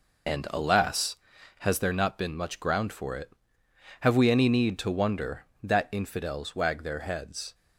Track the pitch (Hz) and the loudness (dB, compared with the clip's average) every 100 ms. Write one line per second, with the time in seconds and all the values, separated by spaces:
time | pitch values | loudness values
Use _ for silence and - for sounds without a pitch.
0 | _ _ 82 73 69 - 76 101 71 - | _ _ -4 -4 -4 -4 4 4 4 -2
1 | - - _ - - _ 101 92 95 92 | -6 -8 _ -20 -20 _ -2 0 0 0
2 | 95 - 90 80 87 - - 87 110 - | -2 -2 -6 -4 -8 -4 -2 0 -2 -6
3 | 69 65 73 _ _ _ _ _ - - | -8 -8 -10 _ _ _ _ _ -20 0
4 | 127 120 120 123 127 123 117 98 - 90 | 2 6 6 6 4 4 2 -2 -4 0
5 | 104 95 65 71 _ _ 98 104 - 101 | 0 0 -6 -8 _ _ 0 0 2 -6
6 | 95 92 82 71 85 92 82 78 80 76 | -6 -6 -6 -8 -8 -2 -2 -2 -6 -6
7 | 92 82 73 - - _ _ | -6 -8 -8 -12 -14 _ _